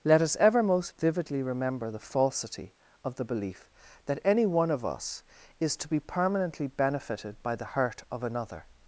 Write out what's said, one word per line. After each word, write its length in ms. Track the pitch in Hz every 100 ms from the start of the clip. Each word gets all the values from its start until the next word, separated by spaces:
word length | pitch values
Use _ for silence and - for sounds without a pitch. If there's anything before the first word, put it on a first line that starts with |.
Let 180 | 151 160
us 140 | 160 -
ever 260 | 214 240
most 360 | 214 185 175 -
vividly 440 | 160 165 151 143
remember 480 | 127 127 131 127 113
the 80 | 107
falsity 720 | - 135 135 - 113 - - _ _ _
of 120 | 139
the 100 | 127
belief 440 | 117 113 98 92 - _ - -
that 140 | - 147
any 240 | 190 214 214
one 240 | 170 165
of 120 | 139
us 400 | 107 65 - - _ - - _
is 180 | 160 -
to 100 | 156
be 120 | 151
permanently 680 | - 180 185 196 180 -
benefited 760 | 139 - 135 139 - 107 104 104
by 120 | 120
the 220 | 117 113 135
hurt 260 | 123 - -
of 140 | 123
another. 460 | 117 120 113 82 - -